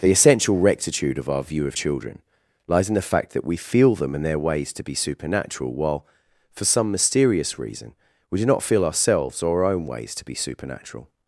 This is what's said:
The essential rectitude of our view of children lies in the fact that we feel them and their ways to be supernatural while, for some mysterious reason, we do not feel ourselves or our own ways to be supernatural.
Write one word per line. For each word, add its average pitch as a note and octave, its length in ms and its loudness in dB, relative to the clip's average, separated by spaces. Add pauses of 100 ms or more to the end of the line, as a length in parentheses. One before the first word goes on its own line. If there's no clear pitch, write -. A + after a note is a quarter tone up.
The F#2 100 6
essential A2 460 6
rectitude D#2 600 0
of C2+ 100 -8
our C#2 140 -2
view D2+ 240 -4
of C2+ 80 -6
children B1+ 480 -6 (480)
lies F2+ 180 2
in G#2+ 80 0
the G2 60 2
fact - 320 -2
that - 100 -2
we E2 140 -2
feel B2 400 4
them C#2 180 -2
and D2 100 -4
their D#2 140 -2
ways D2+ 360 -2
to - 80 -12
be C#2 120 -8
supernatural D2+ 800 -4
while, D2 340 -4 (460)
for - 100 -10
some G#2+ 300 0
mysterious G2 680 2
reason, A1+ 360 -12 (360)
we F#2 80 0
do A2 60 0
not C3 180 4
feel G2+ 220 2
ourselves D#2 580 0
or F2 220 2
our G2 80 2
own E2+ 140 -2
ways A#1 280 -10
to - 80 -12
be B1+ 120 -12
supernatural. B1+ 760 -10 (180)